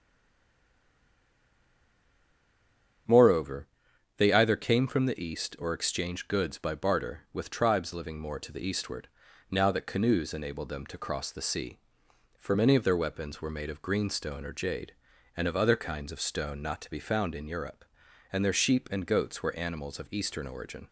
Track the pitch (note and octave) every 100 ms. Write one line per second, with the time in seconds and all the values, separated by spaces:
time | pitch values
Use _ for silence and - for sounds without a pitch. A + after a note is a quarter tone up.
0 | _ _ _ _ _ _ _ _ _ _
1 | _ _ _ _ _ _ _ _ _ _
2 | _ _ _ _ _ _ _ _ _ _
3 | - A#2+ A#2 E2+ C#2 C#2 - _ _ _
4 | _ - G#2 G2+ A2+ G#2 - A#2 B2+ C3+
5 | C3 - E2 D#2+ - - E2 E2 - -
6 | F2 F2 - G2+ E2+ - D#2+ D#2 G2 F2+
7 | A#1+ D2 _ F#2 - - A2+ G#2 E2+ F2
8 | D#2 D#2 D2+ C#2+ - - F#2+ - - B1+
9 | - _ - - _ F#2+ G2 F2+ - G2
10 | A#2 G2 D2+ D#2+ D2 C#2+ C#2+ C#2+ C#2+ -
11 | - C#2+ - - - F2 B1 - _ _
12 | _ _ _ _ - G2 A#2+ C3+ F#2+ F2+
13 | D#2 - D2 C#2+ D#2 D2+ D2+ D2+ - G2+
14 | G2+ - D#2 C#2+ C#2+ D2 F#2 C#2 - _
15 | _ _ _ - E2+ F2 A2 A#2 - D2+
16 | D2 D#2+ - E2 D2 C#2+ D2+ D2+ - D2+
17 | - A2 F#2+ D2+ D2+ E2+ C#2+ - - _
18 | - - _ F#2+ G2+ F#2 - B2+ - G2
19 | F2 G#2+ D2 - D#2 - E2+ E2 C#2+ -
20 | - G2+ - - C2+ B1+ A1+ - -